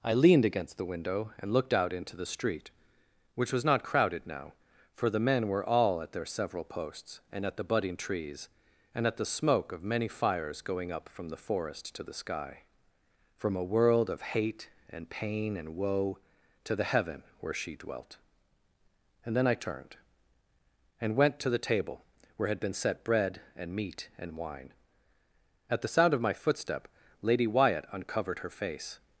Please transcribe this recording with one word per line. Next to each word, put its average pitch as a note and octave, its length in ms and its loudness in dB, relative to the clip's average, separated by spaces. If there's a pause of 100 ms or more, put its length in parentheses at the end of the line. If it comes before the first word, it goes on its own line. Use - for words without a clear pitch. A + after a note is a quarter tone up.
I A2+ 120 2
leaned C#3+ 300 10
against F#2 320 -2
the F#2+ 80 -4
window F#2 520 -4
and G2+ 160 -4
looked B2+ 220 2
out F2+ 180 2
into F2 240 -8
the F2 80 -4
street, - 460 -4 (640)
which B2 180 -2
was B2 100 0
not C#3+ 200 4
crowded F#2+ 420 0
now, D2 280 -10 (420)
for A#2 160 2
the G#2+ 80 0
men A#2+ 280 2
were G2 160 0
all A2 380 4
at D#2 100 -8
their E2 140 -4
several F2+ 380 -4
posts, - 580 -10 (100)
and G2+ 140 -6
at F#2+ 100 -4
the G#2 80 -6
budding G2 340 0
trees, D#2 520 -6 (460)
and A#2 100 0
at A2+ 120 0
the A2 100 -2
smoke C3+ 440 0
of E2+ 120 -10
many A2+ 240 0
fires E2+ 540 -2
going F2+ 300 -4
up D#2+ 160 -6
from F2 220 -10
the D#2 80 -8
forest E2 560 -6
to - 100 -10
the - 120 -12
sky, D2+ 480 -8 (720)
from G2+ 200 -2
a F#2 80 -2
world A2+ 460 4
of E2+ 120 -6
hate A2 480 -4 (200)
and E2 220 -12
pain G#2+ 440 -4
and D#2+ 200 -8
woe G2 420 0 (460)
to A2 120 0
the G2 80 0
heaven E2 380 0 (180)
where D#2+ 140 -4
she - 220 -8
dwelt, - 420 -10 (1040)
and A#2 120 -2
then B2+ 100 6
I B2 80 6
turned C2+ 440 -6 (1000)
and A2 160 0
went C#3 240 4
to C3+ 100 -2
the A#2+ 100 2
table, F2 440 -2 (340)
where G#2 120 0
had G#2 100 0
been G2 140 -2
set - 300 -2
bread G#2 380 2 (140)
and F2 200 -8
meat G#2 420 -6
and E2 200 -10
wine. D2 360 -8 (960)
At A#2 120 0
the A2+ 60 -4
sound E3 260 6
of B2+ 80 2
my A2 120 2
footstep - 540 -2 (340)
Lady A#2+ 240 4
Wyatt A2 460 4
uncovered F#2+ 480 -4
her F2 100 -8
face. - 520 -8 (180)